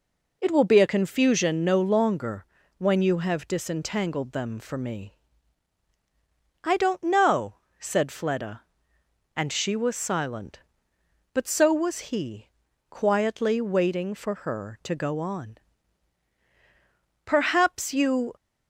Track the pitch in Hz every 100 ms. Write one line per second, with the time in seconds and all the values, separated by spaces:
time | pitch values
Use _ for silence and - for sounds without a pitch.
0 | _ _ _ _ 370 311 214 214 190 202
1 | 190 - 262 220 175 160 170 190 190 214
2 | 226 180 120 101 - _ _ _ 190 190
3 | 190 175 180 170 - 180 - 160 - 214
4 | 185 147 131 135 120 110 - 135 123 107
5 | 98 _ _ _ _ _ _ _ _ _
6 | _ _ _ _ _ _ 320 359 381 370
7 | 339 392 370 156 101 _ _ _ - 175
8 | 139 - 160 135 113 110 _ _ _ _
9 | _ _ _ - 151 - - 214 240 233
10 | - 180 143 113 95 - _ _ _ _
11 | _ _ _ 262 - - 311 311 339 -
12 | - 226 131 107 - _ _ _ _ -
13 | 208 202 214 - 220 226 220 190 180 180
14 | 185 208 - 202 - 110 104 110 - 160
15 | 147 151 170 196 110 113 _ _ _ _
16 | _ _ _ _ _ _ _ _ _ _
17 | _ _ - 302 - 349 359 - - 269
18 | 277 262 240 - _ _